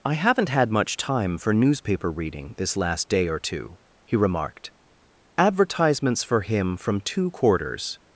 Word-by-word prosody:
"I 145 Hz, -, 0 dB
haven't 235 Hz, +4 st, +3 dB
had 130 Hz, -4 st, +2 dB
much 105 Hz, -1 st, +1 dB
time 105 Hz, -11 st, -1 dB
for 110 Hz, +6 st, 0 dB
newspaper 110 Hz, -, +2 dB
reading 80 Hz, -3 st, -9 dB
this 95 Hz, -, -2 dB
last 85 Hz, -4 st, -1 dB
day 90 Hz, -2 st, +2 dB
or 80 Hz, -1 st, -3 dB
two," -, -, -7 dB, 0.3 s
he -, -, -3 dB
remarked. 90 Hz, -, -1 dB, 0.7 s
"Advertisements 165 Hz, -, +3 dB
for 115 Hz, -2 st, +1 dB
him 100 Hz, -3 st, -1 dB
from 100 Hz, +2 st, -3 dB
two 185 Hz, -, -2 dB
quarters!" -, -, 0 dB
110 Hz, 155 wpm, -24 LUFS, 90-145 Hz, 0.7 s, haven't